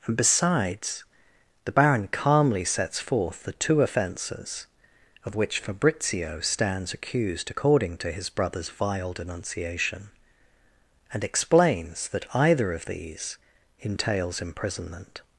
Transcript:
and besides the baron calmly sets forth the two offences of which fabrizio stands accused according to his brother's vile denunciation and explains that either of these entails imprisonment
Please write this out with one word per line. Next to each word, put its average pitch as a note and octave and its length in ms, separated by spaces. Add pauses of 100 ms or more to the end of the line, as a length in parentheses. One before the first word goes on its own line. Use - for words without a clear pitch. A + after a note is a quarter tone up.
and A#2 100
besides B2+ 840 (600)
the - 60
baron C#3 360
calmly C#3+ 580
sets - 340
forth G2 440
the G2 100
two - 280
offences - 840 (600)
of G#2 120
which G#2+ 240
fabrizio F#2+ 800
stands F#2+ 540
accused G2+ 580
according A2+ 480
to E2+ 140
his F#2 180
brother's F2+ 400
vile G2 440
denunciation F2 1000 (1000)
and G2+ 100
explains G2+ 840
that - 260
either C3 380
of D#2+ 140
these E2 540 (440)
entails F#2+ 580
imprisonment F2 800 (180)